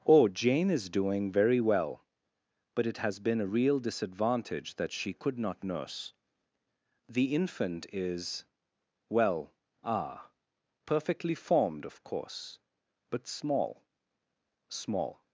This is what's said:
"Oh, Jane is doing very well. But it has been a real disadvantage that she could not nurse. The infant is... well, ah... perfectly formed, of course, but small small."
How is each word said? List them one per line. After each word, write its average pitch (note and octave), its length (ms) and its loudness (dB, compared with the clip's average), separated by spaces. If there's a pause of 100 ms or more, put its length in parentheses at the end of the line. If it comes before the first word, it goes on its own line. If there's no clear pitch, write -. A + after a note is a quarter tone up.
"Oh, D3 220 10
Jane B2 420 2
is B2+ 200 -2
doing G2 420 0
very A2+ 300 4
well. F2+ 400 2 (720)
But A2+ 140 0
it A2 100 -4
has G#2 220 -2
been A2+ 220 0
a G2+ 60 -2
real B2 340 2
disadvantage G#2+ 960 -2
that E2+ 160 -4
she - 220 -6
could C3 260 -4
not G2+ 260 -4
nurse. F2 500 -6 (960)
The B2+ 260 0
infant G2 580 -2
is... F2+ 520 -4 (640)
well, G2 440 2 (300)
ah... F#2+ 460 -4 (560)
perfectly E3 500 -2
formed, F#2 500 0
of - 180 -16
course, - 560 -10 (520)
but - 160 -6
small C3 580 -4 (920)
small." F2+ 460 -4 (120)